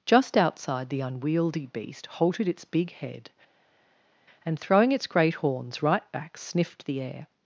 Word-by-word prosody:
Just 245 +3 +6
outside 140 - +1
the 135 0 -3
unwieldy 150 +4 -1
beast 115 -4 -10
halted 175 +6 0
its 175 - -3
big 170 +2 -1
head, - - -12 1.1
and, 160 -2 -3
throwing 200 +10 +6
its 270 - 0
great 165 -2 +4
horns 130 -4 -3
right 150 +1 +2
back, 155 +2 -9
sniffed 175 -3 -3
the 140 -2 -4
air. 135 +4 -9
160 Hz, 155 wpm, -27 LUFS, 135-175 Hz, 1.1 s, Just